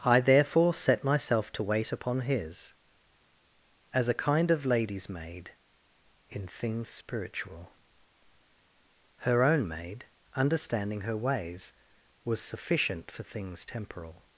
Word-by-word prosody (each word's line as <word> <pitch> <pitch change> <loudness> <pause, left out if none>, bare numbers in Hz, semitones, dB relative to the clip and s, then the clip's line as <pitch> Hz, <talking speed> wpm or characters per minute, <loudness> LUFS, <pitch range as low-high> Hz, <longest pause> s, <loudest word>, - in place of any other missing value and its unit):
I 125 -1 +7
therefore 145 +6 +6
set 165 - +4
myself 125 -6 +1
to - - -3
wait 110 +2 -1
upon 125 +1 -2
his 120 - -4 1.2
as 125 -1 +2
a - - +4
kind 155 +7 +2
of 160 -4 +2
lady's 110 -6 0
maid 85 -1 -11 0.8
in 100 -2 -9
things 115 +4 -5
spiritual. 85 +2 -7 1.4
Her 125 0 +3
own 140 -4 +4
maid, 85 +8 -10 0.3
understanding 120 -8 0
her 110 +1 -3
ways, 105 -8 -4 0.5
was 115 -2 +1
sufficient - - 0
for - - -10
things 95 -2 -8
temporal. 90 -7 -11
115 Hz, 115 wpm, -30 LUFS, 95-135 Hz, 1.4 s, I